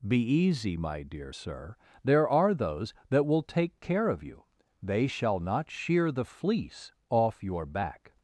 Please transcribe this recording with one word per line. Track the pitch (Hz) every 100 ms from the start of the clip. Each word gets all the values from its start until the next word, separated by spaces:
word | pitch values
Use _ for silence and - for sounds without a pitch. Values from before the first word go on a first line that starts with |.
Be | 104 123
easy, | 117 151 185 147 107 82
my | 80 76
dear | 71 76 67
sir, | - - 67 76 - _ -
there | 131 147 143
are | 147 196
those | 175 90 87 113 - _
that | 139 147
will | 160
take | 151 170 170 _
care | - 185 220
of | 87
you. | 73 - _ _ _ _
They | 95 101 135
shall | - 117 95
not | 87 120 160
shear | - - 170 170
the | 127
fleece | 117 - 175 220 120 - - _ _
off | 117 113 -
your | 98 90 76
back. | 87 90 - - _